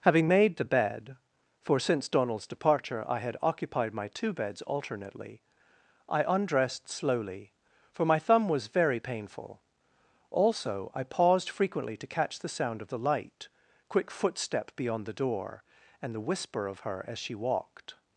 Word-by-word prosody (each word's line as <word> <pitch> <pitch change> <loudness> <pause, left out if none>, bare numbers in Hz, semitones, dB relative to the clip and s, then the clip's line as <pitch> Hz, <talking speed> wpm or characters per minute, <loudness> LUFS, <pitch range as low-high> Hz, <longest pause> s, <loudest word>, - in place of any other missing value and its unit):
Having 165 -2 +6
made 190 -1 +7
the - - 0
bed 110 +5 +1 0.4
(for 145 -4 +2
since 145 +1 +2
Donald's 115 -6 +1
departure 135 -7 +1
I - - 0
had 120 -1 -5
occupied 145 -8 0
my 105 -2 -5
two 220 - -3
beds 105 - -5
alternately) 115 -9 -7 0.7
I 150 - +3
undressed 150 -9 +1
slowly, 110 - -3 0.4
for 165 - -1
my 160 0 +5
thumb 225 +5 +5
was 135 -9 0
very 135 -3 +3
painful; 110 -6 -9 0.7
also 180 - +1
I 130 - -3
paused 180 +7 +4
frequently 155 - -2
to - - -12
catch - - 0
the - - -7
sound 115 -2 -3
of 110 - -12
the 125 - -4
light, 140 +3 -2 0.4
quick - - +1
footstep - - -2
beyond 115 -3 -3
the 110 - -9
door, 130 -4 -3 0.4
and 115 - -7
the 110 - -6
whisper 175 - -3
of 95 -1 -11
her 95 -1 -5
as - - -7
she - - -5
walked. - - -4
130 Hz, 160 wpm, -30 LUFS, 110-165 Hz, 0.7 s, made